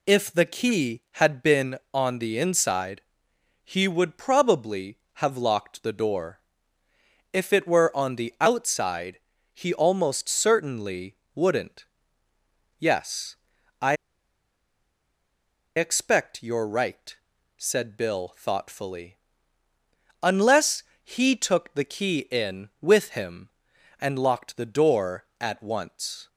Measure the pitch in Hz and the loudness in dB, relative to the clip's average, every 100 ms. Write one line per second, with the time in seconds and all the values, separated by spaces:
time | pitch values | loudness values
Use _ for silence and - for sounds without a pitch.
0 | - 202 - 170 165 - 247 214 127 113 | 4 2 4 0 0 0 0 2 0 -4
1 | _ - 156 135 156 139 131 131 _ 135 | _ 2 2 4 4 4 2 -8 _ -2
2 | 127 123 117 113 180 175 - 92 92 98 | -2 -2 -4 -2 0 0 0 -2 -4 -12
3 | _ _ _ _ _ _ _ 190 190 170 | _ _ _ _ _ _ _ -2 0 2
4 | 175 - - 269 262 160 110 98 95 - | -2 -4 2 4 4 2 0 -8 -8 -14
5 | _ - 147 131 120 104 - - 113 104 | _ -4 -4 0 0 0 -2 -8 -8 -4
6 | 110 95 82 - _ _ _ _ _ _ | -2 -2 -6 -16 _ _ _ _ _ _
7 | _ _ _ 190 185 202 175 170 165 139 | _ _ _ -6 2 0 4 4 4 2
8 | 135 120 117 _ 196 240 - - 95 87 | -2 -4 -8 _ 0 2 -4 -4 -2 -4
9 | 90 90 _ _ _ - 175 - 165 190 | -8 -14 _ _ _ -8 -6 2 2 2
10 | 156 127 - - 214 226 147 120 101 92 | 0 -2 -4 0 2 2 0 -8 -8 -8
11 | 92 _ _ - 185 135 85 - _ _ | -10 _ _ -2 0 0 -6 -18 _ _
12 | _ _ _ _ _ _ _ _ 160 101 | _ _ _ _ _ _ _ _ 0 0
13 | - - - - _ _ _ _ 131 151 | -2 -12 -12 -18 _ _ _ _ -2 -2
14 | _ _ _ _ _ _ _ _ _ _ | _ _ _ _ _ _ _ _ _ _
15 | _ _ _ _ _ _ _ 160 165 - | _ _ _ _ _ _ _ -4 -2 -4
16 | - 202 - - 113 117 107 110 113 - | 0 0 0 -14 -6 -4 -2 0 -2 -4
17 | - - _ _ _ _ - 131 113 101 | -20 -20 _ _ _ _ -6 -4 -6 -4
18 | 113 98 90 _ - 98 - - 98 90 | -4 -4 -6 _ -4 -4 -6 -14 -12 -12
19 | 87 _ _ _ _ _ _ _ _ _ | -14 _ _ _ _ _ _ _ _ _
20 | _ _ 175 190 220 285 - - _ _ | _ _ 0 4 6 6 4 -4 _ _
21 | - - 262 254 - 175 - 143 139 - | -14 0 0 2 2 0 0 -6 -6 -4
22 | 196 156 - 123 104 95 101 _ 151 208 | -2 -2 -2 -4 -4 -8 -16 _ 4 4
23 | - - 92 90 92 _ _ _ _ _ | 4 -8 -8 -12 -20 _ _ _ _ _
24 | 139 135 131 123 - - 117 139 156 117 | -4 0 0 0 -4 -10 -4 4 4 4
25 | 92 90 _ _ 117 101 104 107 85 - | 0 -6 _ _ -6 -6 -6 -6 -8 -10
26 | - - - | -12 -12 -18